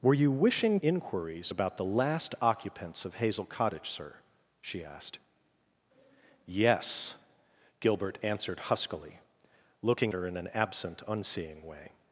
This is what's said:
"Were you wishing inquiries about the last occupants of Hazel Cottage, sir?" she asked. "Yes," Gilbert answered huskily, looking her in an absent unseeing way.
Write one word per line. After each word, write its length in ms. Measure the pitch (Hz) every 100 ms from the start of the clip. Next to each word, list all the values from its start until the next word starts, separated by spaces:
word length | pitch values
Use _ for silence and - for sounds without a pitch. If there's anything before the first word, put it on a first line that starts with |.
"Were 120 | 127
you 160 | 139 147
wishing 480 | 135 214 - 226 202
inquiries 680 | 151 180 - 95 82 82 85
about 300 | 92 95 -
the 60 |
last 500 | 95 107 135 160 - -
occupants 600 | 117 110 - - 87 -
of 120 | 95 -
Hazel 300 | 113 104 95
Cottage, 420 | - 113 82 -
sir?" 280 | - 73 - _ _ _ _
she 240 | - 92
asked. 340 | 78 73 - - _ _ _ _ _ _ _ _ _ _ _ _
"Yes," 720 | - 95 113 110 - - - - _ _ _ _ _ _
Gilbert 380 | 113 101 98 -
answered 460 | 107 104 - 90 -
huskily, 520 | 117 - 80 76 - _ _ _ _ _ _
looking 340 | 110 120 110
her 120 | 92
in 120 | 90 90
an 100 | 90
absent 500 | 110 107 - 90 82
unseeing 600 | - 107 98 - 80 78
way. 260 | 80 73 80 _ _